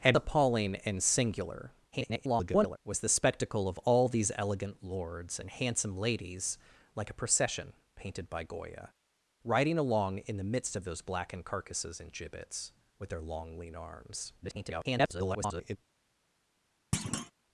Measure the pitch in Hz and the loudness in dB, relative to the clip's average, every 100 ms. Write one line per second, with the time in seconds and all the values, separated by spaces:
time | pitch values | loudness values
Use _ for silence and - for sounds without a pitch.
0 | 131 127 - 156 135 117 101 95 117 95 | 8 6 4 4 6 4 2 0 -2 0
1 | - - 117 98 87 - 123 - _ - | 2 4 2 0 -6 -6 -12 -18 _ -8
2 | - 113 139 117 113 196 143 - - 98 | -4 -2 2 0 4 4 4 0 -6 -2
3 | 110 - 131 - - 107 95 92 - 123 | 0 4 4 4 0 2 0 0 4 6
4 | 127 117 104 - 101 98 98 - 95 92 | 6 4 2 2 0 0 -4 -6 -6 -4
5 | 85 87 87 - 98 - 127 117 110 92 | -4 -6 -8 -8 -10 -2 0 0 -2 -2
6 | 113 110 87 92 - - - - _ - | 0 -2 -4 -6 -6 -6 -14 -20 _ -8
7 | 101 - 123 - 127 - - - _ - | -8 -4 2 4 2 0 -8 -16 _ -12
8 | 98 95 90 85 82 87 82 - - _ | -8 -8 -6 -6 -6 -8 -8 -12 -16 _
9 | _ _ _ _ 117 117 147 165 135 107 | _ _ _ _ 2 4 4 4 4 4
10 | 95 95 - 104 98 123 - 104 87 82 | 2 -2 -4 -4 0 0 -2 -4 -4 -6
11 | - 92 90 92 - 98 - - 82 82 | -4 -4 -4 -8 -4 -6 -4 -6 -6 -10
12 | - - 82 85 - - - _ _ _ | -12 -10 -10 -10 -10 -10 -10 _ _ _
13 | 98 85 80 80 80 82 85 82 82 80 | -8 -6 -4 -6 -6 -10 -10 -10 -12 -12
14 | - - - - - - - 80 107 123 | -12 -10 -10 -10 -10 -8 -6 -4 -2 2
15 | - 90 95 101 101 87 - 104 _ _ | 2 2 -2 0 0 -2 -4 -8 _ _
16 | _ _ _ _ _ _ _ _ _ - | _ _ _ _ _ _ _ _ _ -4
17 | - - - _ _ | -2 -6 -8 _ _